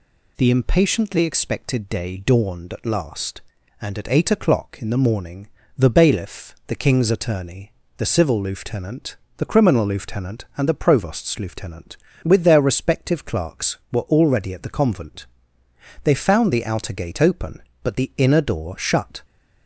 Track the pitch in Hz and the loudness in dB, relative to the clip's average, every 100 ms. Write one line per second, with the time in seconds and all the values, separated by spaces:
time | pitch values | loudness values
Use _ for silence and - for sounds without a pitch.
0 | _ _ _ - 123 123 - 180 202 - | _ _ _ 0 2 2 2 2 2 0
1 | 214 165 165 - - 156 - 123 101 101 | -2 0 -2 -4 -4 -6 -4 -6 -4 -6
2 | 90 92 101 120 101 87 90 - 113 107 | -6 -6 2 2 2 -6 -10 -8 -4 -4
3 | 76 78 - - - _ _ _ 104 101 | -6 -10 -12 -12 -20 _ _ _ -8 -8
4 | - 139 - - - 101 - - 110 123 | 0 0 2 -2 2 0 -2 -10 -2 2
5 | 127 107 85 90 101 _ _ - 127 117 | 2 0 -6 -14 -18 _ _ 2 4 6
6 | 165 98 95 - - - - - 143 131 | 6 4 -4 -14 -20 -20 -10 -2 2 2
7 | 113 110 117 98 90 92 98 _ _ _ | 2 -2 -2 -6 -6 -14 -16 _ _ _
8 | 120 - 160 110 98 98 - 101 92 127 | -2 2 2 2 -2 -6 -8 -10 -8 -12
9 | - - _ _ - 214 202 123 101 98 | -14 -20 _ _ 0 4 6 4 2 -2
10 | - 104 92 85 - - 143 - - 131 | -4 -8 -8 -12 -12 -4 -2 0 2 2
11 | 80 - - - 95 - 95 80 - - | 2 -10 -10 -8 -8 -8 -12 -14 -18 -20
12 | _ _ 160 190 170 156 139 - - 160 | _ _ 2 4 6 6 4 0 -2 -2
13 | - 170 - 98 82 _ - - _ 120 | -2 -6 -4 -6 -6 _ -8 -8 _ -4
14 | - 156 160 120 92 90 120 - 135 92 | 2 4 4 2 -2 -10 -8 -2 -2 -2
15 | 78 - - _ _ _ _ _ - - | -10 -16 -20 _ _ _ _ _ -20 -6
16 | - 139 - 208 220 120 110 110 - 95 | -2 0 2 2 2 0 -2 -6 -6 -8
17 | 87 - 160 185 80 - - _ 127 107 | -8 0 0 0 -8 -12 -20 _ -6 -4
18 | 131 - 131 151 143 85 80 98 - 156 | -6 0 4 4 2 -6 -6 -8 -2 -2
19 | - - - _ _ _ | -2 -18 -20 _ _ _